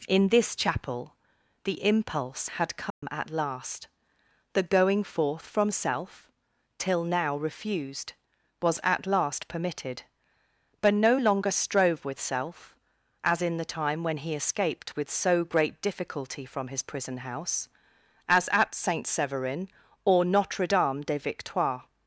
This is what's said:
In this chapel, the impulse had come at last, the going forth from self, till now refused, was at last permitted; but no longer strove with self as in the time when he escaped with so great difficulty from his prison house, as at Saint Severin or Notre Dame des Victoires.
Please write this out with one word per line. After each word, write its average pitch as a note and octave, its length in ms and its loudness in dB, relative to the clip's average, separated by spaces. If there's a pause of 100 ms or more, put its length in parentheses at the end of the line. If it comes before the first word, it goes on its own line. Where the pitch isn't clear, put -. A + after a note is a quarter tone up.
In G3 220 4
this A3 260 4
chapel, C#3+ 600 -4 (480)
the G3 200 -4
impulse D#3+ 680 0
had - 300 -2
come - 340 -10
at D3+ 200 -6
last, C#3+ 580 -4 (640)
the F#3+ 100 2
going F#3+ 400 4
forth D#3 400 0
from G#3 280 0
self, D3 600 -4 (480)
till F3+ 240 0
now E3+ 340 0
refused, D3+ 760 -4 (500)
was E3 200 2
at F#3 240 0
last F3+ 420 0
permitted; E3 540 -6 (800)
but G#3 140 6
no A3 220 6
longer G3+ 340 2
strove F3+ 560 2
with C3+ 140 -4
self - 580 -6 (460)
as E3+ 180 2
in E3+ 160 0
the E3 80 -4
time D#3 380 -2
when D#3+ 140 0
he D3+ 180 -4
escaped - 600 -4
with D3 140 -4
so F3 340 2
great D#3+ 380 0
difficulty C#3+ 640 -6
from B2+ 220 -8
his C3+ 160 -6
prison C3 340 -8
house, C3 500 -6 (600)
as F3+ 260 4
at - 200 2
Saint - 340 -4
Severin C#3 600 -2 (380)
or F3+ 180 6
Notre F#3+ 440 2
Dame D3 340 2
des D3 160 -2
Victoires. C#3 680 -4 (200)